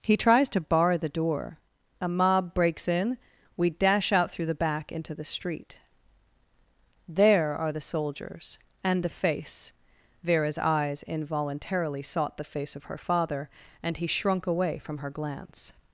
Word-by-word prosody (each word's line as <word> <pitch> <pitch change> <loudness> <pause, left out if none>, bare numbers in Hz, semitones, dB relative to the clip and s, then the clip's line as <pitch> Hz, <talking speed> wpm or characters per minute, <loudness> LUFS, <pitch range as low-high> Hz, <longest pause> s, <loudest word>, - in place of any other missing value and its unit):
He 215 -1 +5
tries 240 +5 +6
to 195 - +1
bar 170 +2 +4
the 160 -2 -3
door, 160 0 -2 0.4
a 180 - -1
mob 185 0 +3
breaks 170 -2 +2
in, 190 +9 +1 0.4
we 175 -1 +3
dash 195 +5 +3
out 180 -3 +4
through 165 - -4
the 165 - -1
back 155 -1 -2
into 160 -1 -6
the 155 - -9
street. 165 +1 -5 1.3
There 175 -4 +5
are 160 0 -1
the 155 0 -6
soldiers, 150 +1 -3 0.3
and 185 -1 +2
the 175 - 0
face," - - -2 0.5
Vera's 155 -3 +2
eyes 145 -2 +1
involuntarily 150 0 -3
sought 150 +1 -2
the 150 - -6
face 145 -1 -5
of 140 - -12
her - - -9
father 165 -5 -1 0.3
and 170 -2 -3
he 170 - -2
shrunk 190 +2 +1
away 175 -1 0
from 150 -1 -8
her 140 0 -7
glance. 145 -1 -7
165 Hz, 160 wpm, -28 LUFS, 150-180 Hz, 1.3 s, tries